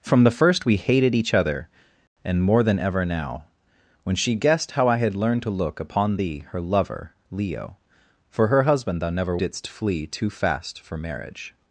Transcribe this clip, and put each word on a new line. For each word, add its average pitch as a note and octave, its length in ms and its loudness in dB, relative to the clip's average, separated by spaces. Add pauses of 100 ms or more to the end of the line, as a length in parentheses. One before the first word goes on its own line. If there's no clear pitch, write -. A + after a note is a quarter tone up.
From B2+ 220 6
the A#2+ 80 8
first F3 340 2
we A2 120 4
hated B2+ 380 2
each A2+ 180 0
other, D#2 360 0 (540)
and F2+ 200 0
more A2 200 4
than G#2 160 2
ever F#2 260 -2
now, D#2 400 -6 (580)
when F#2+ 120 0
she A#2 200 -2
guessed D3 360 0
how B2+ 160 0
I A#2+ 100 2
had A2+ 180 0
learned A#2 280 -2
to A2+ 60 -4
look F#2 300 -4
upon G2+ 380 -2
thee, D#2+ 340 -4
her F2+ 120 -8
lover, F2 520 -2 (180)
Leo; F2+ 460 -6 (540)
for A2 160 2
her C3 160 4
husband B2 400 0
thou E2+ 80 -2
never F2+ 260 -2
didst F2 320 -4
flee F2+ 380 -4
too G#2+ 240 -6
fast - 520 -4
for - 160 -12
marriage. D#2 580 -10 (160)